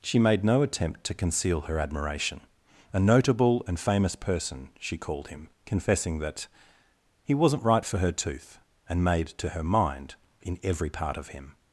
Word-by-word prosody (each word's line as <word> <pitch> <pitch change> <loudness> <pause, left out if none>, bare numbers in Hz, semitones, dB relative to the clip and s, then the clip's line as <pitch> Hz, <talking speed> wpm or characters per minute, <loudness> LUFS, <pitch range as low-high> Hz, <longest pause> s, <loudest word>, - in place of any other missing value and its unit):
She 120 - +2
made 110 -3 +5
no 120 +6 +5
attempt 85 - -2
to - - -2
conceal 85 -1 0
her 80 +1 -4
admiration. 75 -1 -3 0.5
'A - - +1
notable 120 +3 +5
and 85 -2 -3
famous 100 0 +1
person,' 65 0 -4
she - - -5
called 70 - -7
him, 75 +4 -15 0.2
confessing 80 -3 0
that, 75 0 -6 0.8
'he 140 - +1
wasn't 150 -3 +3
right 115 -1 +4
for 100 - -2
her 90 -1 +2
tooth, - - -6 0.3
and 85 +1 0
made 85 -2 +2
to - - -6
her 80 - -7
mind 80 -8 0 0.3
in 90 0 -7
every 90 -5 -2
part - - -5
of - - -11
him.' 70 +1 -16
90 Hz, 175 wpm, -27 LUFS, 80-110 Hz, 0.8 s, made